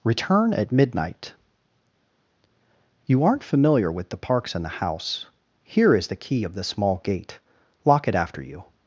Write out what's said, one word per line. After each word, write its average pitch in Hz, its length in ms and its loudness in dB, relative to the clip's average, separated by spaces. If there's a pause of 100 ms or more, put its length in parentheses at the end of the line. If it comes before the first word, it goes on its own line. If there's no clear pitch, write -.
Return 202 480 2
at 107 200 -2
midnight; 120 640 0 (1700)
you 131 180 4
aren't 160 200 2
familiar 139 480 2
with 90 180 -6
the 98 80 -8
parks - 380 -2
and 85 100 -4
the 82 40 -8
house; - 580 -8 (360)
here 220 300 4
is 98 140 2
the - 100 -8
key 117 300 -4
of 87 80 -10
the 95 100 -10
small 98 400 -2
gate; 92 360 -6 (440)
lock 147 240 4
it 101 80 0
after 85 260 -4
you." 69 220 -16 (220)